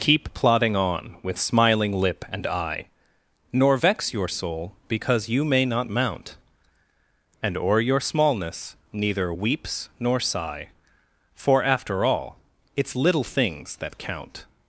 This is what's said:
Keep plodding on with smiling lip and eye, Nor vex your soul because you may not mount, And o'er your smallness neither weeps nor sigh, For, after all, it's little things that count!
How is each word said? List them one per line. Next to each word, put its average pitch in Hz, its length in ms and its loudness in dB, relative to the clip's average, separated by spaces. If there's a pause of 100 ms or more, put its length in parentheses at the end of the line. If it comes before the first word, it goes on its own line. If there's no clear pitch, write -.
Keep - 320 2
plodding 117 420 4
on 90 460 -2
with 92 180 -4
smiling 113 540 2
lip 95 380 0
and 92 160 -8
eye, 82 400 -6 (640)
Nor 135 240 4
vex 165 380 0
your 98 160 -2
soul 85 460 -6 (140)
because 110 400 0
you 123 160 0
may 135 220 2
not 120 240 -2
mount, 110 480 -4 (1040)
And 95 160 -2
o'er 101 220 4
your 127 200 2
smallness 135 760 -2 (180)
neither 101 400 0
weeps 104 560 -4 (100)
nor 123 220 0
sigh, 78 480 -6 (680)
For, 135 300 2
after 107 400 0
all, 98 340 -2 (380)
it's - 180 -2
little 143 300 2
things 92 540 -2
that - 200 -8
count! - 480 -10 (240)